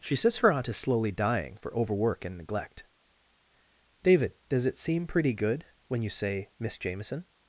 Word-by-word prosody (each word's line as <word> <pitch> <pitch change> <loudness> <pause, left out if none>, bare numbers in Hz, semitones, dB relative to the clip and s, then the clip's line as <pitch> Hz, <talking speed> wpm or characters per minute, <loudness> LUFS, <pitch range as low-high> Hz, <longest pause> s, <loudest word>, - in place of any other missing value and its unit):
She 140 - -1
says 230 - +4
her 220 -3 +8
aunt 130 -6 -2
is 115 - -2
slowly 115 -4 +1
dying 90 - -1
for - - -9
overwork 110 -2 0
and 90 0 -8
neglect." 80 - -7 1.2
"David, 185 -1 +6
does 130 -2 +1
it 130 - 0
seem 170 +1 0
pretty 160 -7 +2
good, 110 +8 -1 0.2
when 125 -3 -2
you 105 - -2
say 100 -1 -3
'Miss 115 -1 -3
Jameson'?" 105 - -5
115 Hz, 175 wpm, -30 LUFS, 105-155 Hz, 1.2 s, her